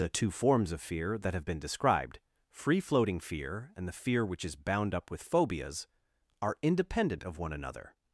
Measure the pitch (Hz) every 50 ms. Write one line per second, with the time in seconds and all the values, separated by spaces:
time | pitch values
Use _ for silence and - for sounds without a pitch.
0 | 87 82 - - 117 101 - - 117 127 139 127 104 82 85 80 - - 87 80
1 | 82 95 110 110 - 95 90 90 76 - 85 76 73 71 - - - 135 101 73
2 | 65 62 - - _ _ _ _ _ _ _ - - 139 165 196 - - 151 131
3 | 117 104 90 82 - - 87 76 69 67 87 110 123 156 - - 92 90 - -
4 | - 127 123 120 113 95 90 - - 85 71 69 71 - 98 104 104 101 90 87
5 | - - 85 - - - - 170 170 113 92 73 65 69 73 - - _ _ _
6 | _ _ _ _ _ _ _ _ 104 107 - _ - 156 185 175 185 _ - 233
7 | 220 160 95 73 - 92 80 80 87 78 76 73 69 64 62 58 - - _ _
8 | _ _